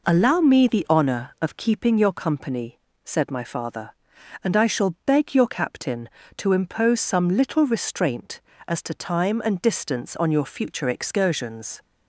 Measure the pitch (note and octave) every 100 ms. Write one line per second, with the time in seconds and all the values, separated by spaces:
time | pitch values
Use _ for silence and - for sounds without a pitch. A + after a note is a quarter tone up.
0 | - E3+ A#3 F4 D#4 C4 B3+ G#3 - D#3+
1 | C#3 B2 B2+ _ D#3 - - G#3 A#3+ A3
2 | G#3 F#3 E3 D3 - B2 A#2 _ _ _
3 | - E3+ C#3+ C3+ A#2 B2+ A#2+ A2+ G#2+ _
4 | _ _ - - G3 G#3 A3+ - G3 E3+
5 | - C#4 D4 C4+ A#3+ - E3+ - - A#2+
6 | A#2 _ - - G3 F#3+ F#3 - A3+ A#3+
7 | - F#3 F3 G3 C4+ D#4 C#4 A#3 - -
8 | E3 A#2+ - - _ _ - E3+ - E3
9 | - F3 F#3 A3 A3 F#3+ A#3 - - B2
10 | - - E3 D3+ C#3 - - - C3 B2
11 | - G3+ F#3+ D#3 A#2 A2+ A2 - _ _